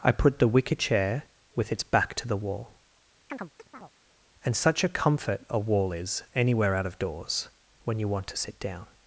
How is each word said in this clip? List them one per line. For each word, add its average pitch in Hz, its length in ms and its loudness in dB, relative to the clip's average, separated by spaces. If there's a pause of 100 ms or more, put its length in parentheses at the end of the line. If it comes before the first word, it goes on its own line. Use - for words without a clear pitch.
I 139 80 6
put - 280 4
the 123 80 6
wicker 127 320 2
chair 104 460 0 (320)
with - 160 -2
its 107 100 -4
back - 320 2
to - 120 -8
the 110 100 -2
wall, 101 400 -8 (1700)
and 127 100 0
such 160 300 2
a - 20 0
comfort 151 640 0
a 113 100 0
wall 101 320 2
is 87 320 -6 (100)
anywhere 113 420 2
out 95 100 -2
of 87 120 -8
doors - 520 -6 (340)
when 110 160 -2
you 104 80 -2
want 98 200 -2
to - 100 -10
sit - 200 -8
down. 90 300 -10 (180)